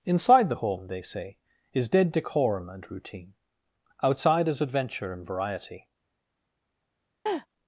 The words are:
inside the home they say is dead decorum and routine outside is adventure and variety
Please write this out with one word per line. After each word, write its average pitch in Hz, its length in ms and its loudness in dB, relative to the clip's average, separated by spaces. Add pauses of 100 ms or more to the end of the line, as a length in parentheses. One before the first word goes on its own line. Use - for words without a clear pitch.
inside 202 460 6
the - 140 -2
home 95 240 -4
they 92 160 -6
say 98 340 -8 (360)
is 123 140 0
dead 185 240 4
decorum 110 580 -2
and 95 200 -16
routine 92 460 -14 (640)
outside 160 460 2
is 147 120 -2
adventure 127 540 -4
and 90 140 -12
variety 95 640 -6 (1800)